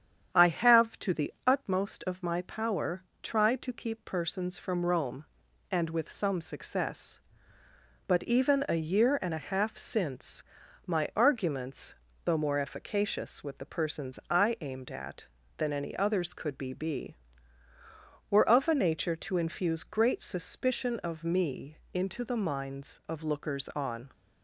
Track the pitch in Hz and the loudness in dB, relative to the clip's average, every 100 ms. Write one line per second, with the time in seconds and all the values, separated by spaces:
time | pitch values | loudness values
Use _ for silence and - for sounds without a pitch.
0 | _ _ _ 185 175 - 240 233 226 - | _ _ _ 6 6 6 8 8 6 -2
1 | - - - _ - 277 - 185 202 - | -2 0 -2 _ 2 2 2 0 0 -4
2 | - 180 175 175 180 - 226 180 127 180 | -4 -2 -2 -2 -4 -6 -2 0 -2 -4
3 | _ _ - 220 214 254 - - 226 226 | _ _ -4 2 2 0 -4 -6 -6 -6
4 | - 185 170 - 180 - - 180 175 175 | -4 -2 -2 -2 -4 -4 -2 0 2 2
5 | 131 127 - _ _ _ _ 180 165 165 | 0 -6 -14 _ _ _ _ 0 0 -2
6 | 151 - 202 185 165 156 - 190 151 - | -4 -2 0 0 -4 -8 -4 -2 -2 -4
7 | - - _ - - - - - - _ | -12 -14 _ -20 -20 -20 -20 -20 -20 _
8 | - 180 - 240 262 277 - 165 156 196 | 0 0 4 2 4 2 2 0 2 4
9 | 240 285 175 160 - 196 220 - - 226 | 4 2 -2 -4 -2 -2 -2 -4 -2 0
10 | 160 127 - - - - - - - 165 | 0 -4 -10 -14 -16 -20 -20 -16 -2 0
11 | 151 - 254 254 170 135 127 - - - | 0 4 4 4 -2 -2 -6 -8 -12 -14
12 | _ _ - 160 151 143 139 - - 202 | _ _ 0 2 2 0 -2 -6 -4 0
13 | 202 - 113 - 143 - - - 156 - | 0 -2 -6 -6 -8 -8 -8 -2 -2 -2
14 | 131 - _ 175 214 - 143 131 127 131 | -6 -8 _ 2 2 0 -6 -8 -8 -8
15 | 135 - - _ _ - 151 143 143 - | -8 -12 -20 _ _ -2 0 0 -4 0
16 | 202 202 170 - 156 135 131 131 160 135 | 0 0 -2 -4 -6 -4 -8 -4 -4 -4
17 | 120 - _ - - - - - - - | -6 -14 _ -20 -20 -20 -20 -20 -20 -20
18 | - - _ 202 - 247 302 302 180 160 | -20 -20 _ 4 6 6 6 2 2 2
19 | - 160 - 180 165 - 175 165 - - | -2 -2 0 0 0 0 -2 -2 -4 2
20 | 233 - - 175 - - 254 - 247 240 | 2 2 -4 -4 -6 -2 -2 0 -4 -2
21 | 170 160 165 180 165 - 139 156 - 180 | -4 -4 0 2 0 -2 -10 -16 -8 -2
22 | 185 - 240 240 185 139 135 139 139 - | -2 -2 -2 0 0 -2 -4 -6 -10 -12
23 | - 156 156 147 156 139 - 151 135 117 | -8 -4 -2 -2 -2 -4 -4 -4 -4 -4
24 | 131 - _ _ | -10 -20 _ _